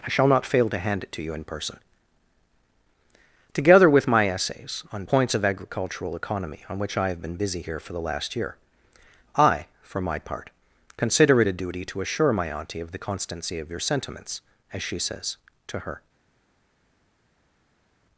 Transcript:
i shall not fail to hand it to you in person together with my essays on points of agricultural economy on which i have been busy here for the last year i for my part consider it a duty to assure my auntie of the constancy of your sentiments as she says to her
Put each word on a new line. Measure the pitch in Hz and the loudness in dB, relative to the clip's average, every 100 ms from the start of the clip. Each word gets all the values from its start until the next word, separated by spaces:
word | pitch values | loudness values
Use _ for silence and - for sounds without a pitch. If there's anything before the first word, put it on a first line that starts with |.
i | - | -2
shall | - 135 | 2 4
not | 131 | 4
fail | - 127 113 | 4 2 2
to | 107 | 0
hand | 104 98 | -2 -4
it | - | -4
to | - | -8
you | 80 | -8
in | 78 | -8
person | 78 78 - - _ _ _ _ _ _ _ _ _ _ _ _ _ _ _ _ _ | -8 -8 -10 -12 _ _ _ _ _ _ _ _ _ _ _ _ _ _ _ _ _
together | - 143 190 180 | 2 8 10 10
with | 139 127 | 8 6
my | 113 101 | 4 4
essays | 92 - - 127 - - | 0 -4 -8 -12 -12 -10
on | 107 | -10
points | 92 135 127 | 0 2 2
of | 113 | 2
agricultural | 98 95 98 - 92 - 90 | 0 0 -6 -6 -6 -6 -6
economy | 82 - 101 85 71 - | -6 -4 -4 -4 -10 -10
on | 98 | -6
which | 104 - | -4 -2
i | 95 | -2
have | 85 | -4
been | 82 | -8
busy | 87 101 90 | -4 -4 -4
here | 80 82 | -6 -8
for | - | -6
the | 85 | -6
last | 82 73 - 120 | -4 -6 -6 -6
year | 80 - _ _ _ _ - _ _ - | -6 -8 _ _ _ _ -20 _ _ 4
i | 147 78 - _ | 4 4 -6 _
for | - 95 | -8 -4
my | 92 76 | -4 -4
part | - - - _ _ _ _ - | -6 -10 -10 _ _ _ _ -4
consider | 117 - 147 127 | -2 4 6 6
it | 101 | 4
a | |
duty | 90 92 90 | 0 -6 -6
to | - 98 | -8 -8
assure | 92 - 151 | -6 2 2
my | 107 82 | 2 -2
auntie | 73 80 82 | -6 -8 -10
of | 82 | -8
the | 92 | -8
constancy | - 98 - 85 - 82 | -6 -6 -6 -8 -8 -8
of | 76 | -8
your | 82 | -8
sentiments | - 80 - 78 - - _ _ _ | -2 -2 -4 -12 -12 -14 _ _ _
as | 95 | -8
she | - 85 | -6 -6
says | - - - - _ _ - | -6 -6 -10 -10 _ _ -12
to | 98 | -10
her | - 73 _ _ _ _ _ _ _ _ _ _ _ _ _ _ _ _ _ _ _ _ _ | -10 -12 _ _ _ _ _ _ _ _ _ _ _ _ _ _ _ _ _ _ _ _ _